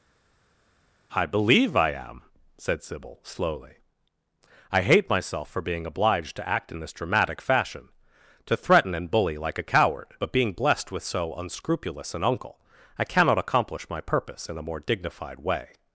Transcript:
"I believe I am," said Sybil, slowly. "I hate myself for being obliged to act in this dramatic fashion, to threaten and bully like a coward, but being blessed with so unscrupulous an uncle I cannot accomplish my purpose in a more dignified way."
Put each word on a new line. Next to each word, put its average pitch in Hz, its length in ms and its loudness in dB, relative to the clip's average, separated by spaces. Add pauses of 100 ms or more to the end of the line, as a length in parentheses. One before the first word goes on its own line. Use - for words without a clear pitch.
(1120)
"I 90 120 2
believe 123 500 4
I 82 160 4
am," 60 320 -12 (340)
said - 280 -4
Sybil, 62 380 -12
slowly. 76 560 -6 (920)
"I 95 100 4
hate 113 280 4
myself 90 420 -2
for 92 100 -4
being 85 240 -4
obliged 87 520 0
to 90 120 -8
act - 220 -4
in 82 80 -8
this 80 140 -10
dramatic 85 480 0
fashion, 120 480 -2 (560)
to 117 100 2
threaten 131 400 4
and 85 160 -4
bully 87 260 2
like 78 220 -4
a - 100 -8
coward, 87 520 2
but 98 100 -4
being 120 220 0
blessed 123 400 -2
with 90 100 -6
so 82 320 -4
unscrupulous 87 800 -6
an 87 80 -4
uncle - 380 -4 (360)
I 110 60 -2
cannot 139 360 4
accomplish - 500 -2
my 80 100 -6
purpose - 500 -4
in 82 80 -6
a 80 60 -8
more 80 160 -6
dignified 80 640 -6
way." 76 320 -2 (220)